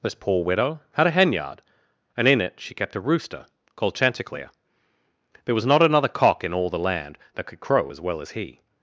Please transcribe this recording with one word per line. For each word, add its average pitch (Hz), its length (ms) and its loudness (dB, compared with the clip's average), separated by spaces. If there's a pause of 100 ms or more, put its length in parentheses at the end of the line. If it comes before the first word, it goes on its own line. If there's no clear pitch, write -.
This 107 140 -4
poor 92 280 0
widow 104 380 -2 (120)
had 160 140 2
a 170 40 2
henyard, 123 500 0 (560)
and 120 100 2
in 131 140 6
it - 180 -6
she - 140 -14
kept - 220 -8
a 104 40 -4
rooster 107 460 -4 (300)
called 101 200 -2
Chanticleer. 73 540 -2 (960)
There 120 100 0
was 110 100 0
not 147 180 6
another 151 240 4
cock - 360 2
in 85 100 -4
all 90 160 0
the 87 100 -2
land 82 380 -4 (180)
that - 100 -8
could - 140 -18
crow 90 320 0
as 71 120 -14
well 85 200 -4
as 78 100 -12
he. 87 300 -10 (220)